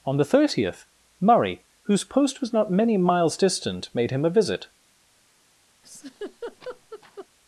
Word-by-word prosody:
On 135 +1 -3
the 145 - +2
thirtieth, 285 +2 0 0.3
Murray, - - +3 0.2
whose 200 -3 0
post 270 +5 -1
was 255 -4 -5
not 215 -3 0
many 215 +3 +2
miles 175 -3 +2
distant, 185 - -2
made 120 0 -1
him 135 +4 -3
a 165 - +1
visit. 225 - 0
185 Hz, 120 wpm, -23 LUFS, 160-230 Hz, 0.3 s, Murray